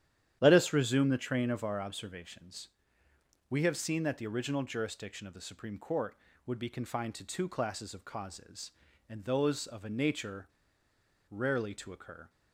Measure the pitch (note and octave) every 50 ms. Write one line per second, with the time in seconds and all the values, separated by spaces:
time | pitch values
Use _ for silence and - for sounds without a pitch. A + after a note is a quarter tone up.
0 | _ _ _ _ _ _ _ _ B2+ D3 F3 F3 E3+ - - D3 C3 A2 B2 C#3
1 | C#3 C#3 C3 B2 - - C3+ B2 B2 A#2+ A#2+ G#2 A2 G#2+ G2+ G2+ G2 G2+ F#2+ -
2 | - G2 F#2 F2+ E2+ - - - F2 F2+ - - - - _ _ _ _ _ _
3 | _ _ _ _ _ _ _ _ _ _ B2 C#3+ D#3 F3 D3 - - - D#3+ D#3+
4 | D#3+ D3+ C3 - A#2 G#2+ G#2 B2 B2 C#3+ C#3+ C#3 C3 A#2+ - A#2 A2 G#2 - -
5 | G#2+ F#2+ - - G2+ F#2+ E2+ F#2 - - G2 - - A2+ G#2 G2 - - E3 D#3
6 | A2+ G2 - _ _ _ _ _ _ - B2 A2 A#2 A#2 - B2+ A#2+ - - A#2+
7 | A#2 A2+ G#2+ - G2 - - - F#3 F3+ - - A#2+ A2 G2+ - A2 G2 - F2+
8 | - - - A2 G2 F#2+ F#2 - - - G#2+ - - - _ _ - _ _ _
9 | _ - A2+ G#2+ F#2 B2 C3 C3+ C#3+ D3 C#3+ - - - A#2+ G#2+ F#2+ G#2+ G#2+ A#2
10 | C#3+ D3+ D3 - - G#2 G2 G2 F#2+ _ _ _ _ _ _ _ _ _ _ _
11 | _ _ _ _ _ _ G2+ G2+ B2 C3+ C#3 B2 A2 G#2 F#2 - - G2+ F2+ -
12 | - - E2+ E2 D#2+ - _ _ _ _